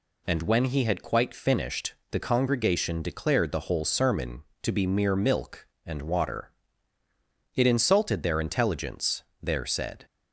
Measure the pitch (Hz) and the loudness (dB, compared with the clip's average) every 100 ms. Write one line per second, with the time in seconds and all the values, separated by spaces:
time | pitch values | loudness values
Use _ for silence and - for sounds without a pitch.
0 | _ _ - 82 82 113 127 135 113 98 | _ _ -2 -2 2 2 2 0 0 -2
1 | - 117 123 - - 120 64 - - - | 0 0 0 -2 0 0 0 -6 -8 -14
2 | _ 95 - 120 131 135 110 87 - 82 | _ -6 0 0 2 0 2 0 0 -2
3 | 80 - 156 135 80 78 - 85 78 - | -4 -4 0 2 2 -2 -2 -2 0 0
4 | 131 92 62 62 - _ - 101 92 98 | 0 0 -4 -10 -16 _ -2 0 2 2
5 | 101 95 110 90 60 - - _ - 76 | 2 2 2 0 -2 -16 -20 _ -8 -6
6 | 76 87 76 53 - _ _ _ _ _ | -2 0 0 -4 -12 _ _ _ _ _
7 | _ _ _ _ _ - 127 120 - 202 | _ _ _ _ _ 2 4 4 4 4
8 | - 95 85 80 78 - 117 78 69 50 | 4 0 0 0 0 0 0 0 -6 -6
9 | - - _ _ 80 73 62 - 60 - | -6 -6 _ _ -2 -2 -2 -4 -6 -8
10 | - _ _ | -20 _ _